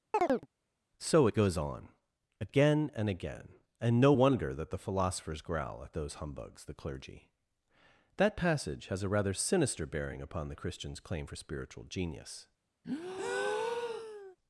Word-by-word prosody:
So - - +6
it - - +4
goes 100 -5 +4
on 70 -4 -5 0.5
again 145 +7 +4
and 105 -2 -1
again; 95 -4 -7 0.3
and 120 +1 +4
no 140 +3 +9
wonder 130 - +6
that 80 +2 -8
the 95 - -5
philosophers 95 -5 -2
growl 80 -5 -5
at - - -18
those 75 -2 -6
humbugs, 75 -3 -11
the - - -13
clergy. 65 -1 -12 0.9
That 205 +3 +4
passage 145 - 0
has 95 +1 -4
a - - -1
rather 100 0 +2
sinister 95 - +2
bearing 70 -2 -6
upon 70 +1 -7
the 70 - -10
Christian's 70 0 -8
claim 70 - -7
for - - -13
spiritual 65 - -10
genius. 90 -6 -8
95 Hz, 135 wpm, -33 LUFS, 75-115 Hz, 0.9 s, no